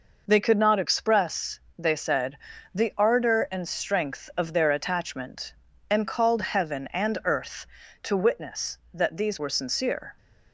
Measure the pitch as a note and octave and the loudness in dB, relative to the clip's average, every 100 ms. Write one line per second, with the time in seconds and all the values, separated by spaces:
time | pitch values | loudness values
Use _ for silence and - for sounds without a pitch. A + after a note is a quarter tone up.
0 | _ _ - G#3 G#3 G#3+ G#3+ G3+ E3+ - | _ _ 4 4 6 4 6 4 2 -2
1 | - A3 F3 - - - - - E3 D3+ | 4 4 4 -4 -8 -12 -18 -2 0 0
2 | - C#3 B2+ C3+ - - - F3+ A3+ - | 0 0 0 -6 -20 -20 -10 -2 -2 2
3 | G#3+ A#3+ A#3 A3 - F#3 E3+ - - G3 | 2 4 2 2 0 -4 -6 -8 -2 0
4 | D3 - - - E3 E3 D#3 C#3+ - F3+ | -2 -6 -8 -4 -2 2 2 2 0 -4
5 | - C3+ B2+ - - - _ - - G#3+ | -4 -8 -10 -12 -14 -16 _ -20 -2 0
6 | G#3+ - A#3 A#3 F3+ G3+ D#3+ C#3 C3+ - | 0 0 2 2 0 -2 0 -4 -6 -2
7 | G#3+ A3 F3+ C#3 - - - - - - | -2 0 0 -2 -4 -14 -16 -20 -20 -16
8 | - G3 G#3 - C#3+ - - - - E3+ | -2 2 2 0 -8 -8 -10 -12 -18 -2
9 | E3+ D#3+ G#3+ G3+ C#3+ - B2+ - B3+ - | -2 0 -4 -2 -4 -4 -4 -2 -2 -4
10 | - - _ _ _ | -8 -18 _ _ _